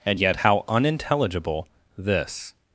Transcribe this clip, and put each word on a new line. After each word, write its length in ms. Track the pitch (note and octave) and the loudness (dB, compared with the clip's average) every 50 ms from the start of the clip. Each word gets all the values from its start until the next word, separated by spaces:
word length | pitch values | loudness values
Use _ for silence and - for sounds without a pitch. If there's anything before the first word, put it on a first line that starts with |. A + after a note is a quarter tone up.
| _ | _
And 140 | G2+ G2+ | -2 0
yet 200 | F#2 F#2+ F#2+ F2+ | 2 2 2 2
how 300 | - - G#2+ G2+ G2+ - | 4 4 4 4 4 0
unintelligible 1000 | - A2+ A2+ C3+ D3+ D#3+ D3+ - - D3 D3 C3 F#2+ F2 F2 D#2+ E2 D#2 D#2 D#2 _ _ _ _ _ _ | 0 0 2 2 2 0 -2 -2 -2 0 0 0 -2 -2 -4 -4 -4 -6 -6 -8 _ _ _ _ _ _
this! 580 | - F#2 G2+ G2+ E2+ C#2 - - - - - _ _ _ _ | -8 -2 0 0 0 -2 -4 -10 -12 -14 -16 _ _ _ _